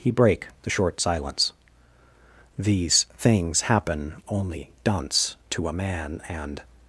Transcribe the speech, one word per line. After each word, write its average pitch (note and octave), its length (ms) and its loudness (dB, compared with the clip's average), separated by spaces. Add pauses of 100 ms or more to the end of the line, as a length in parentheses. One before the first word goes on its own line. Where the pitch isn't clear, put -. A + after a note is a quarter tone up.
He B2+ 60 4
brake A#2 380 4 (160)
the - 80 -4
short F#2 320 0
silence. D2 500 -2 (1040)
'"These G2 480 2 (120)
things F2+ 440 2
happen D#2+ 520 0 (160)
only F#2 420 -4 (140)
dunce - 500 -2 (140)
to E2 180 -4
a D#2 60 -4
man E2+ 560 -6
and D2+ 320 -8 (260)